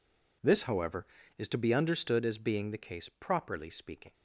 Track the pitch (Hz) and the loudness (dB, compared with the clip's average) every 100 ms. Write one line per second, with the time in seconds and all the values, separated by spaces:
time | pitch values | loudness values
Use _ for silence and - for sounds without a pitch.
0 | _ _ _ _ 120 120 - 98 82 90 | _ _ _ _ 4 4 4 -2 -2 -4
1 | - - - - 110 123 113 120 160 165 | -8 -20 -20 -10 -4 0 4 4 4 0
2 | - 117 117 107 113 104 104 107 - 87 | 2 2 2 -2 -2 -2 -2 -6 -10 -10
3 | - _ - 175 - 87 80 - - 78 | -10 _ -2 -2 0 -8 -6 -10 -10 -14
4 | - _ | -16 _